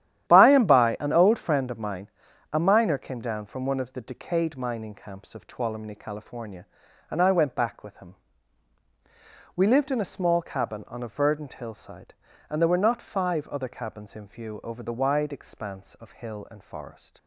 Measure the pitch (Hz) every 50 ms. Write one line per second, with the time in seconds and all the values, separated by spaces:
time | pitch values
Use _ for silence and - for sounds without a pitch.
0 | _ _ _ _ _ _ 175 185 - 262 285 269 226 151 139 127 120 117 117 -
1 | 143 147 131 165 180 202 233 - - - 151 139 131 123 117 110 110 104 98 92
2 | 101 - _ _ _ - _ _ _ _ - 156 165 190 202 226 233 196 151 127
3 | - - 135 120 113 120 110 107 104 104 - 131 131 135 135 131 127 123 _ 131
4 | 113 - 123 _ - - 175 170 170 160 143 131 127 123 120 113 110 107 101 -
5 | - 104 98 95 - - - 104 - - - - 120 113 110 107 110 107 104 _
6 | - 113 104 104 - - - 120 113 107 95 87 - _ _ _ _ _ _ _
7 | _ _ - 170 180 190 190 180 151 135 _ - 120 113 - - - 104 _ -
8 | 92 87 92 _ _ _ _ _ _ _ _ _ _ _ _ _ _ _ _ _
9 | _ _ _ - - - - - - - _ - 190 208 247 285 277 - 269 233
10 | 196 - - - 180 175 170 175 165 - - 139 120 110 110 107 - - 120 123
11 | 120 113 - - 143 147 151 151 151 - - - 123 113 107 - - - 90 92
12 | 95 - - _ _ _ - - _ _ - 156 165 165 180 180 196 226 240 233
13 | - - - 196 185 180 175 156 139 - - 139 131 120 - - 123 110 - 107
14 | 104 101 - 107 104 98 - - 113 110 107 101 - 117 117 113 113 117 117 117
15 | 131 135 143 151 151 147 143 - - - - _ 113 101 98 95 95 - - _
16 | 113 - - - - 113 107 104 - - - 104 - - - 78 71 - - -
17 | - - _ - _